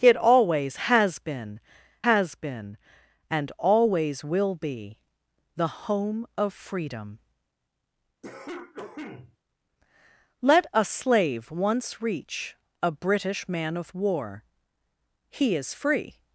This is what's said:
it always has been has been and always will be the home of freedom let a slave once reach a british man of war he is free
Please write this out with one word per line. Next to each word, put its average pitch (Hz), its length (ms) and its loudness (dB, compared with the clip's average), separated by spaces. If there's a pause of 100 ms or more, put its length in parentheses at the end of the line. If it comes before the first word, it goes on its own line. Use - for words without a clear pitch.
it 233 160 8
always 175 680 4
has 214 320 4
been 113 400 -8 (440)
has 208 320 2
been 110 420 -8 (520)
and 156 300 -2
always 185 640 2
will 190 320 0
be 117 460 -8 (560)
the 170 100 0
home 214 580 -4 (120)
of 202 160 -2
freedom 120 680 -8 (3250)
let 311 320 6
a 214 120 4
slave 160 680 0
once 208 500 -2
reach - 540 -6 (260)
a 170 80 2
british 190 560 -2
man 165 300 -4
of 175 180 -10
war 151 480 -4 (880)
he 240 220 2
is 139 180 -4
free - 440 -4 (180)